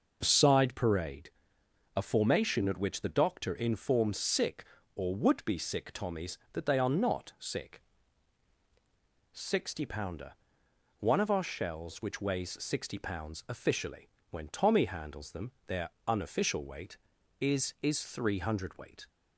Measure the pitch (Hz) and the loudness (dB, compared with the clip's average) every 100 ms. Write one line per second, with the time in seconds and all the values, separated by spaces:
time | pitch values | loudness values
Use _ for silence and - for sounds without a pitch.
0 | _ _ - - 143 135 135 - 117 98 | _ _ 2 6 8 8 6 2 4 4
1 | 80 69 - _ _ _ _ _ _ - | 0 -8 -14 _ _ _ _ _ _ -4
2 | - 113 107 170 220 - 98 92 95 - | 2 4 6 4 4 2 0 0 -2 -2
3 | 98 78 170 - - 85 117 107 - 123 | -2 2 2 0 -6 -2 0 0 2 2
4 | 110 101 - - 226 - - - _ - | 2 0 -2 0 0 -4 -20 -20 _ -4
5 | 190 190 185 269 - 87 - 90 - - | -2 4 4 4 0 -2 -2 -6 -6 -6
6 | 95 82 90 - _ 170 - 135 127 151 | -6 -4 -8 -10 _ -4 0 2 2 2
7 | 240 - - _ - 90 - - _ _ | 0 -2 -6 _ -8 -8 -8 -20 _ _
8 | _ _ _ _ _ _ _ _ _ _ | _ _ _ _ _ _ _ _ _ _
9 | _ _ _ - - 190 - - 143 107 | _ _ _ -14 -4 -4 -4 -6 -6 -4
10 | 98 80 69 - _ _ _ _ _ _ | -4 -6 -12 -16 _ _ _ _ _ _
11 | 104 151 208 196 175 - 90 80 82 - | 2 4 4 0 0 -4 -4 -4 -10 -6
12 | 104 - 98 92 90 - - - - 101 | -6 -2 -2 -2 -4 -8 -4 -4 -4 -8
13 | - 85 78 78 - 120 - - - 71 | -6 -6 -6 -10 -10 -2 0 0 -4 -10
14 | - _ _ 85 78 - 202 220 117 85 | -20 _ _ -10 -8 2 4 4 2 -2
15 | 78 71 73 80 120 _ - 92 82 _ | -8 -12 -12 -8 -10 _ -4 -4 -4 _
16 | - 110 82 - 202 82 69 69 95 - | -2 0 -2 -2 -2 -2 -6 -12 -14 -16
17 | _ _ _ _ 139 143 - - 147 151 | _ _ _ _ 0 0 -2 -2 -2 -2
18 | - - 117 98 95 104 92 - - - | -6 0 0 2 0 -2 -4 -10 -16 -16
19 | - _ _ | -20 _ _